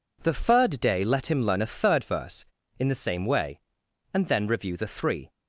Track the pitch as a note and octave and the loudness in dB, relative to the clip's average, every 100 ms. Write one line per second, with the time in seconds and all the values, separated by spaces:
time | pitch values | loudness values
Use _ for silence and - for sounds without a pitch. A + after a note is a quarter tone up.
0 | _ _ E3 D3+ - A#3+ B3 C#3+ A#2+ F#2 | _ _ -4 0 4 4 4 2 0 2
1 | G2+ C3+ - D3 A2 F#2+ A2 - G#3+ D3+ | 0 0 0 0 2 0 -2 0 2 2
2 | - E2+ B1+ - - _ _ - C3+ C3 | 0 -6 -4 -8 -8 _ _ -4 -2 0
3 | - F2+ G2+ C3+ D2 C#2+ _ _ _ _ | -2 -2 0 0 -2 -8 _ _ _ _
4 | _ G3 F3 A#2+ G#2 A2 F#2+ F2 G#2 - | _ -2 0 0 0 -2 -2 -4 -6 -4
5 | D#3+ E2+ C2+ _ | -4 -4 -8 _